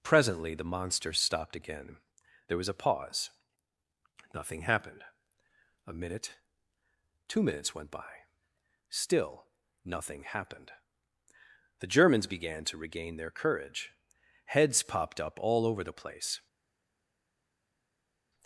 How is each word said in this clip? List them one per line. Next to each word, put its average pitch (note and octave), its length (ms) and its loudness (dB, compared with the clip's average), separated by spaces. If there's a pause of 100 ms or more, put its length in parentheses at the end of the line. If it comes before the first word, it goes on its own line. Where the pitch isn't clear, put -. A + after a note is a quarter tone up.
Presently F2+ 520 4
the D#2+ 80 -6
monster F2 500 -2
stopped - 420 0
again. D#2 420 -12 (500)
There F2 100 0
was F#2 120 -2
a G2 40 -4
pause. - 580 -2 (1000)
Nothing D#2+ 300 -8
happened. G#2+ 400 0 (840)
A E2+ 60 -12
minute F2 440 -8 (880)
two G#3+ 160 2
minutes D2+ 320 0
went D2+ 160 -12
by. - 320 -14 (680)
Still E2 560 0 (400)
nothing D#2 380 -8
happened. - 480 -8 (1080)
The F#2 80 -8
Germans B2+ 380 8
began D#2+ 400 -6
to - 120 -6
regain E2 400 -8
their D#2+ 140 -8
courage. D2+ 640 -4 (540)
Heads C#3+ 340 6
popped - 400 -4
up D#2+ 180 -6
all A2+ 280 4
over G#2 160 0
the E2 100 -6
place. - 480 -8 (2000)